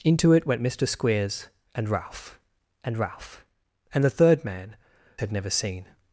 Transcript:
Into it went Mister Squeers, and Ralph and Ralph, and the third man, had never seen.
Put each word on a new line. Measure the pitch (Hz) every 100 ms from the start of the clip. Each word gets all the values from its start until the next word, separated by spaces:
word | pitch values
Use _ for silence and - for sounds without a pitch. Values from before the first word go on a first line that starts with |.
Into | 160 160 170
it | 165 156
went | 120
Mister | 120 - 127
Squeers, | - 123 107 101 - - _ _
and | - 107
Ralph | 101 - - - - _ _ _ _
and | - 113
Ralph, | 101 - - - _ _ _ _ _
and | 143
the | 135
third | - 165 156
man, | 107 92 95 - _ _ _ -
had | 107
never | 104 95
seen. | - 107 92 92 _ _